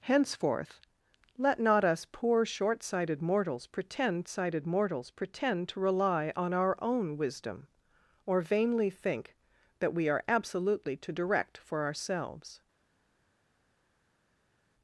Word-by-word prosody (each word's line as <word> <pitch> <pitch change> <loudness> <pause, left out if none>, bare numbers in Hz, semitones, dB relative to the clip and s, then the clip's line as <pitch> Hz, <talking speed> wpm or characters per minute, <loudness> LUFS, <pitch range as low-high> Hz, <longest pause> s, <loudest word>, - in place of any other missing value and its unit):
Henceforth 275 +1 +1 0.6
let 275 0 +3
not 215 -2 +6
us 165 -2 +2
poor 235 -1 +3
short 225 +1 0
sighted 170 -6 -2
mortals 170 -8 0
pretend 190 -2 -2
sighted 175 -5 -3
mortals 175 -8 -1
pretend 195 -2 -3
to 195 - -7
rely 190 -5 +2
on 180 0 0
our 185 +1 +2
own 225 -11 -1
wisdom; 145 0 -5 0.6
or 185 -2 +2
vainly 215 +3 +2
think, 190 - -5 0.4
that - - +1
we 165 -2 +1
are 145 - +2
absolutely 200 - 0
to 175 - -9
direct 175 +4 0
for 155 -2 -4
ourselves. 150 +3 -5
185 Hz, 115 wpm, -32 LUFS, 165-210 Hz, 0.6 s, not